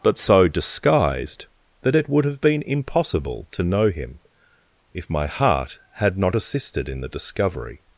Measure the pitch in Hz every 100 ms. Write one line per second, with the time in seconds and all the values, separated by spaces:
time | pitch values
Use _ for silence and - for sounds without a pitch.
0 | 107 - - 98 90 78 - - - 156
1 | 78 67 65 - - _ _ _ 127 151
2 | 147 147 143 143 151 151 - 143 135 165
3 | - 80 67 58 - - 87 98 107 76
4 | 62 65 _ _ _ _ _ _ _ 92
5 | - 78 73 - 135 71 64 - _ -
6 | 104 92 95 110 - 139 - - 65 65
7 | 64 71 - - 98 78 57 - _